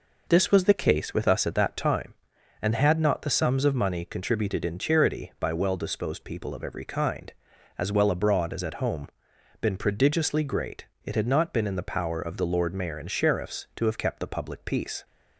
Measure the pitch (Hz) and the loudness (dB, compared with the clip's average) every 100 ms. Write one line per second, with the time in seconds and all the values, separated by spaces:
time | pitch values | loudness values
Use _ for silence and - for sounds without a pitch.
0 | _ _ _ 170 - 196 185 202 - 78 | _ _ _ 4 6 6 6 4 4 2
1 | - - 107 92 - 104 104 - 151 104 | 0 0 2 2 2 0 0 0 -2 -2
2 | - - _ _ _ _ 107 113 147 160 | -4 -18 _ _ _ _ -2 2 2 4
3 | 156 127 - - 143 135 143 135 98 87 | 2 0 -2 0 0 2 2 2 0 0
4 | 85 104 - 110 101 92 85 85 - 160 | -4 -6 -2 0 0 0 -2 -4 0 2
5 | 127 65 - _ 80 82 95 92 - - | 2 0 -10 _ -2 0 0 0 -4 -4
6 | 82 80 - 85 - 69 71 - - - | -6 -6 -8 -8 -8 -6 -8 -8 -8 -4
7 | 143 78 - - _ _ _ - 95 101 | -2 -4 -12 -20 _ _ _ -6 0 2
8 | 104 90 104 98 85 82 85 - 127 80 | 2 4 2 2 0 -4 -6 -4 -4 -4
9 | 71 _ _ _ _ _ 110 92 107 101 | -8 _ _ _ _ _ -2 0 -2 4
10 | 139 156 156 156 147 92 64 - - _ | 2 4 0 -2 0 -2 -4 -10 -18 _
11 | - 113 113 139 165 117 107 92 - 92 | -4 -2 2 2 2 0 0 -2 -2 -2
12 | 85 82 85 104 85 87 87 95 90 76 | -2 -2 -4 -2 0 2 0 -2 -6 -6
13 | 76 - 160 101 - - - - 113 - | -6 0 0 0 -4 -10 -14 -2 -2 0
14 | 95 - 87 - 76 73 - 131 - - | -4 -4 -6 -4 -6 -8 -4 -4 -4 -10
15 | - _ _ | -14 _ _